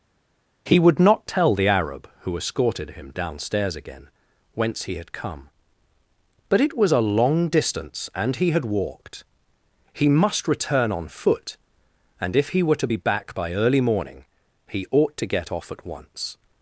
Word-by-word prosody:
He 175 - +7
would 170 -1 +6
not 205 +4 +5
tell 170 - +3
the 95 +1 +2
Arab, 85 -9 0
who - - -4
escorted - - -2
him 70 0 -16
downstairs 90 +2 -3
again, - - -15 0.5
whence 115 0 -2
he 95 - -6
had 85 - -11
come, 70 0 -9 1.0
but 200 - +4
it 285 +1 +1
was 205 -6 +4
a 115 -6 +4
long 130 +11 +3
distance 155 -1 -1
and 125 +7 -1
he 180 -1 +2
had 165 -6 0
walked. 105 -3 -5 0.7
He 145 - +2
must 165 +7 +3
return 135 -6 +1
on 85 -5 -6
foot, - - -1 0.6
and 90 +1 -4
if 145 +1 +3
he 185 -1 +1
were 155 -2 +2
to 135 - 0
be 115 -3 -1
back - - -3
by 85 -1 -4
early 120 +8 +3
morning, 85 - -2 0.5
he 95 -2 -5
ought 150 +2 +2
to - - -5
get - - -2
off - - -7
at - - -12
once. - - -9
120 Hz, 170 wpm, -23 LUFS, 95-155 Hz, 1.0 s, He